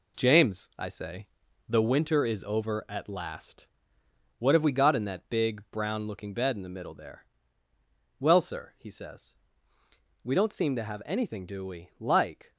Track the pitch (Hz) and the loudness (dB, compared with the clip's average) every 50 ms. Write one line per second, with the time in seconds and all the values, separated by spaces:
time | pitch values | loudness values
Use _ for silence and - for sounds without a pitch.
0 | _ _ _ - - 123 139 170 156 110 95 - - _ _ - 92 92 - - | _ _ _ 2 4 6 8 8 6 4 0 -6 -12 _ _ -8 -8 -8 -8 -8
1 | 90 85 85 92 101 _ _ _ _ _ _ _ _ - 110 113 110 113 127 147 | -10 -8 -8 -12 -14 _ _ _ _ _ _ _ _ 0 2 2 4 4 2 2
2 | 160 - 160 147 135 113 110 98 - 104 107 110 107 110 107 110 - - 101 101 | 2 2 2 2 2 2 0 -2 -2 -2 -2 0 0 0 -4 -4 -4 -6 -8 -8
3 | - - 101 90 87 82 80 - - - - - - _ _ _ _ _ _ _ | -6 -6 -6 -6 -6 -6 -8 -10 -14 -18 -20 -20 -20 _ _ _ _ _ _ _
4 | _ _ _ _ _ _ _ _ 117 131 151 160 151 156 131 127 135 147 151 120 | _ _ _ _ _ _ _ _ 2 4 4 6 4 2 2 4 4 4 4 2
5 | 104 101 95 87 _ _ 117 113 113 113 110 107 104 _ - 110 107 107 107 107 | -2 -2 -4 -6 _ _ 0 2 2 2 0 -6 -14 _ -6 -4 -2 -2 -2 -2
6 | 107 107 101 - - 104 98 113 123 135 123 104 92 92 92 92 87 82 78 80 | -4 -4 -6 -6 -8 -8 -4 -2 -2 -2 -2 -2 -6 -8 -8 -8 -8 -10 -10 -12
7 | 76 71 - - _ _ _ _ _ _ _ _ _ _ _ _ _ _ _ _ | -14 -14 -16 -16 _ _ _ _ _ _ _ _ _ _ _ _ _ _ _ _
8 | _ _ _ _ 131 151 170 180 170 - 107 80 - - _ _ - 107 - - | _ _ _ _ 4 4 4 4 4 0 -8 -10 -10 -12 _ _ -16 -14 -14 -12
9 | 95 76 - - - - _ _ _ _ _ _ _ _ _ _ _ _ _ _ | -14 -14 -14 -16 -20 -20 _ _ _ _ _ _ _ _ _ _ _ _ _ _
10 | _ _ _ _ _ 120 135 170 214 214 - - 175 147 135 120 107 104 107 101 | _ _ _ _ _ 0 2 2 2 0 0 0 0 0 0 0 -2 -4 -6 -8
11 | - - 170 240 247 - 113 101 92 90 98 95 95 95 90 85 87 - _ _ | -6 -4 -2 -2 -2 -2 -4 -8 -6 -6 -6 -6 -6 -6 -8 -10 -12 -16 _ _
12 | 113 120 160 185 131 90 78 _ - _ _ | -2 2 2 2 2 0 -4 _ -20 _ _